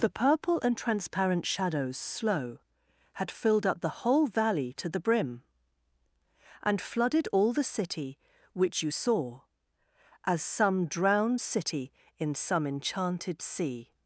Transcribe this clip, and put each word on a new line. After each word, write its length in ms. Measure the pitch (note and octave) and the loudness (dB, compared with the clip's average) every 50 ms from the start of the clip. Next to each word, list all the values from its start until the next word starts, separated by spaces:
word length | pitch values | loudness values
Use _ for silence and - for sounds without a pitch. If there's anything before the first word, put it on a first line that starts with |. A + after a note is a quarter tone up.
The 80 | - F#3+ | 2 0
purple 500 | _ - A3+ C4+ D#4 D4+ - - E4+ - | _ 2 4 4 4 4 2 0 0 2
and 140 | - B3 A#3+ | 2 0 0
transparent 680 | - - A#3+ A3 G#3 - - - F#3+ F#3+ F#3 F3+ F3 - | 0 0 0 0 0 -2 -4 -2 0 2 2 2 2 0
shadows 500 | - - - G3 F3+ D#3+ D3 C3+ B2+ C3 | -2 -2 -2 -2 0 0 0 -2 -2 -6
slow 600 | - - - - - A3+ G#3+ G3 D3+ B2+ A#2+ A#2+ - _ _ _ _ _ _ _ _ _ _ _ | -8 -10 -10 -8 -2 0 0 0 0 -2 -6 -8 -12 _ _ _ _ _ _ _ _ _ _ _
Had 160 | - F#3+ F#3 | -6 -6 -6
filled 380 | - - - A3 G#3+ G#3+ - | -6 0 2 4 4 4 4
up 140 | G3 F3+ F3 | 0 0 0
the 200 | - D#3+ - - | -2 -4 -4 -2
whole 240 | - A#3 C4 D4+ D#4 | 0 2 4 4 4
valley 480 | A#3+ - A3 A3 A3+ G3+ D#3 C3 B2 C3 | 2 2 0 2 2 0 0 -2 -4 -6
to 120 | - - E3+ | -6 -6 -4
the 100 | D#3 F3+ | -4 -2
brim. 440 | F3 A3+ A#3 A#3 E3 B2+ A#2+ B2 _ _ _ _ _ _ _ _ _ _ _ _ _ _ _ _ _ _ _ _ _ - - - - | 2 2 2 2 2 -2 -6 -10 _ _ _ _ _ _ _ _ _ _ _ _ _ _ _ _ _ _ _ _ _ -20 -20 -4 -2
And 180 | - G#3 G3 | 0 0 0
flooded 460 | - - - A#3 A#3 B3 D4+ D#4+ - - | -2 -4 0 0 2 2 2 0 0 2
all 220 | - F#3+ G3+ A3+ A#3+ | 2 4 4 4 2
the 180 | D4 C4+ - | 0 -2 -2
city, 460 | - - F#3+ - - E3 C#3+ C3+ C3+ _ _ _ _ _ _ _ _ | -2 -4 -4 -4 -4 -6 -6 -8 -10 _ _ _ _ _ _ _ _
which 280 | F3+ F#3 F3 - - | 0 0 0 0 -2
you 80 | D#3+ | -4
saw 540 | D3+ C#3+ - - A#3+ A#3 F#3 C3+ B2 A#2+ B2+ _ _ _ _ _ _ _ _ _ _ _ _ _ _ - _ | -2 -4 -2 0 2 2 2 0 -4 -8 -14 _ _ _ _ _ _ _ _ _ _ _ _ _ _ -20 _
As 180 | - - F3+ D#3+ | -2 0 0 0
some 460 | - - - - A3 G3 F#3+ F#3 F3 | -2 -6 0 2 2 4 4 2 -2
drowned 540 | D3+ - E3+ F#3 G3 G3+ G#3 G#3+ A#3 B3+ A#3+ | -2 -2 0 2 4 4 4 2 0 0 -2
city 520 | - - - A3 D#3 - - C#3+ B2+ B2+ _ _ _ _ _ _ | -4 -2 -4 -2 -2 -2 -4 -4 -6 -8 _ _ _ _ _ _
in 160 | D#3+ D3+ C#3+ | -2 -2 -2
some 320 | - - - F#3+ E3 D3+ | -4 -2 -2 0 0 0
enchanted 760 | C#3+ C#3 C#3 - - - G3 F#3 F3+ F3+ E3+ - F#3+ E3 - | 0 -2 -4 -4 -4 -4 -2 -2 -2 -2 -2 -4 -6 -6 -6
sea. 500 | - - - - F3 C#3 B2 A#2+ A#2 _ _ _ _ | -8 -12 -6 -4 -4 -4 -4 -6 -12 _ _ _ _